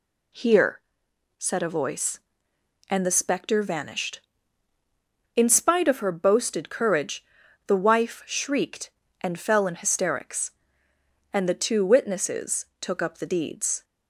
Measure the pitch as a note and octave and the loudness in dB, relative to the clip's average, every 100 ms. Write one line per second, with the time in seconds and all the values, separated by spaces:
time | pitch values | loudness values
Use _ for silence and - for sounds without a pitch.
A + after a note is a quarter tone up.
0 | _ _ _ - A#3+ G#3 G#2+ - _ _ | _ _ _ -4 4 6 6 0 _ _
1 | _ _ _ _ - F#3 E3+ E3 C3 D3 | _ _ _ _ -4 -2 -2 -2 -4 -4
2 | - - _ _ _ _ _ _ _ F#3+ | -6 -6 _ _ _ _ _ _ _ 0
3 | F3+ - - F3+ - G#3+ G3+ D#3+ A#2 A2+ | 2 0 0 -4 0 -2 0 -6 -6 -8
4 | - - _ _ _ _ _ _ _ _ | -8 -10 _ _ _ _ _ _ _ _
5 | _ _ _ - A#3 - - F4 D#4+ C4 | _ _ _ 2 4 4 4 2 2 0
6 | G3+ E3+ G3 G#3+ - F3 D3 - A3+ D#3+ | -4 0 4 4 2 -6 -8 -2 2 2
7 | C#3+ - _ _ _ _ - G3 G3+ A3+ | 0 -10 _ _ _ _ 0 2 4 4
8 | A#3 - - - - C#4 E3+ - - _ | 0 -6 -8 -8 -2 -2 -2 -8 -16 _
9 | _ _ F#3 E3+ - G#3+ F#3+ E3+ - - | _ _ -6 -6 0 2 2 -4 -4 -2
10 | F3+ C3+ - - - _ _ _ _ _ | -2 -2 -6 -8 -8 _ _ _ _ _
11 | _ _ _ G3+ F3+ F3+ - A3 F#3 C4 | _ _ _ -2 0 -2 0 0 6 4
12 | A3+ F#3 - - - - - _ - F3+ | 4 -4 -4 -6 -6 -8 -8 _ -8 -4
13 | E3+ - F#3 F3+ D3+ - - - _ _ | -4 -6 -4 -2 -4 -6 -6 -6 _ _